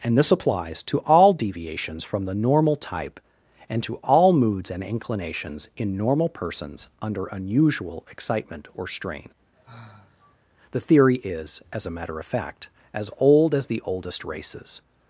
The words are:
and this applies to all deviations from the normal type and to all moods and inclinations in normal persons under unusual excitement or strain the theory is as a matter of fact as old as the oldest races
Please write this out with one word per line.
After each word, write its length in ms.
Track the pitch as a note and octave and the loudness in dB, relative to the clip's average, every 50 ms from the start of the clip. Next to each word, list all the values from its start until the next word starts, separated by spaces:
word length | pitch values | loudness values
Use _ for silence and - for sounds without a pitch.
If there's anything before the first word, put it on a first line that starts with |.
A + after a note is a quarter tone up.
| - | 0
and 140 | A#2+ A2+ | 4 4
this 140 | C3 D3+ - | 4 6 6
applies 520 | F#3+ F3+ - C#3 G#2+ F#2 E2 E2 E2 - - | 4 4 2 -2 -2 -2 -4 -8 -10 -10 -6
to 160 | - - C#3+ | -4 -4 -4
all 360 | - - D#3 E3+ F#3+ G3+ F#3 | 2 4 6 8 8 6 6
deviations 720 | D3 A#2+ G2+ F2+ E2+ E2 D#2+ D#2 D#2+ - - D#2+ D#2 - | 2 -4 -4 -4 -6 -8 -8 -8 -8 -8 -8 -10 -12 -8
from 200 | - - G2+ G2 | -6 -4 -4 -4
the 100 | F#2+ F#2+ | -2 -2
normal 420 | G#2 A2 B2 C#3+ D3+ D#3 D#3 D3+ | 0 2 4 4 4 4 2 0
type 440 | C#3 - - F#2 E2 D2 D2 _ - _ _ _ _ _ _ _ _ - _ | -2 -6 -8 -8 -8 -8 -8 _ -18 _ _ _ _ _ _ _ _ -12 _
and 140 | A2 A2+ - | -6 -4 -4
to 120 | - - | -6 -8
all 360 | - - - C3+ D#3+ F3+ F#3+ | -8 0 4 4 6 6 6
moods 380 | F3+ D3 A#2+ A2 G2+ F#2+ F#2 - | 6 6 4 2 2 -2 -4 -6
and 120 | F2+ F2 | -8 -8
inclinations 880 | F#2+ F#2+ A2+ A2+ - - A2+ G2+ F2 D#2+ D#2+ - - D2+ D2 D2+ - - _ | -6 -6 -6 -6 -4 -6 -6 -4 -6 -8 -8 -10 -10 -10 -10 -12 -12 -14 _
in 200 | - A2+ G2+ F#2+ | -6 -4 -4 -2
normal 320 | F#2+ G#2+ A#2+ C#3 D3+ E3 E3 | 0 0 2 2 2 0 -2
persons 600 | _ - F#2+ E2 - - D#2+ D2 D2 - - _ _ _ | _ -6 -8 -6 -6 -8 -10 -10 -12 -14 -16 _ _ _
under 260 | - A2 G#2 F#2+ F#2 | -8 -6 -6 -6 -6
unusual 800 | - G#2+ G2 F#2+ F#2+ G#2 C3+ D#3+ D3+ C#3 - F#2+ E2+ E2 - _ - | -8 -8 -8 -6 0 2 4 4 4 2 -2 -8 -10 -10 -12 _ -16
excitement 560 | - - - - A#2 A2 - _ E2 D#2 - - _ | -12 -10 -4 -4 -4 -4 -4 _ -14 -16 -16 -16 _
or 140 | - - - | -10 -8 -8
strain 400 | - - - - D2+ C#2+ - - _ _ _ _ _ _ _ - A#2+ A#2 A#2 A2 G#2+ G#2 _ _ _ _ _ _ _ _ _ _ _ _ _ _ | -8 -8 -8 -8 -10 -10 -14 -20 _ _ _ _ _ _ _ -20 -20 -20 -20 -20 -20 -20 _ _ _ _ _ _ _ _ _ _ _ _ _ _
the 100 | - B2+ | -8 -8
theory 360 | - - D#3+ D3 C3+ C3 B2+ | 2 6 6 8 8 6 4
is 440 | - - F#2+ F2 D#2+ D#2+ D2+ - - - _ - | 2 -4 -8 -8 -6 -8 -10 -10 -12 -14 _ -8
as 140 | A2 - | -6 -6
a 40 | F2 | -6
matter 280 | E2+ E2+ E2+ E2 D#2+ D#2+ | -8 -8 -8 -8 -10 -10
of 60 | - | -8
fact 440 | - - A#2 E2+ C#2+ - _ - _ _ _ _ _ - | -6 -6 -6 -6 -6 -12 _ -20 _ _ _ _ _ -8
as 160 | G#2+ G#2 G2+ - | -8 -8 -8 -4
old 380 | - B2+ C#3 D3 D3+ D#3+ D#3+ C#3+ | 2 6 6 6 6 6 4 2
as 120 | C#3 B2+ | -2 -2
the 140 | - A#2 A2 | -4 -6 -6
oldest 440 | - G2 F#2 F#2 F2+ F2+ F2 - - | -4 -6 -6 -6 -6 -8 -8 -8 -6
races 560 | E2+ D#2 D#2 D#2+ - - - - - - - _ _ _ _ _ | -8 -8 -8 -8 -10 -12 -12 -12 -14 -16 -16 _ _ _ _ _